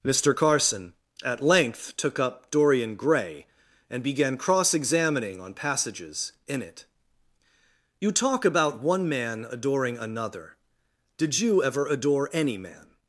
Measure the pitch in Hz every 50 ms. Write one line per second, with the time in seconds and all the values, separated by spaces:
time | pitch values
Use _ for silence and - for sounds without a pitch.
0 | - 135 131 - - 147 135 - 160 156 151 139 - - 117 98 92 87 - _
1 | _ _ _ - - 131 123 120 135 151 180 185 147 117 107 - - - - -
2 | - 143 - - 131 123 - - _ _ - 151 147 147 139 127 117 110 107 92
3 | 117 143 160 135 101 85 78 71 - _ _ _ _ _ _ _ _ _ 123 127
4 | 123 139 139 135 143 131 131 127 - - 190 190 180 - - 156 139 120 151 165
5 | 165 160 147 131 113 101 95 92 92 95 92 - - 147 139 123 - 120 98 -
6 | 87 78 76 - - - _ _ _ - 139 131 101 82 _ - - _ _ _
7 | _ _ _ _ _ _ _ _ _ _ _ _ _ _ _ _ _ _ _ _
8 | 190 214 - - 240 269 262 254 - 170 143 170 156 147 135 107 127 160 180 190
9 | 185 160 143 127 120 117 113 110 113 117 123 120 127 139 139 135 131 123 120 117
10 | 113 110 110 113 113 104 - 90 78 - - _ _ _ _ _ _ _ _ _
11 | _ _ _ - 156 151 143 - 220 233 208 185 131 135 127 139 143 139 147 131
12 | 120 147 143 139 143 - - 160 156 139 110 95 92 87 78 - - _ _ _
13 | _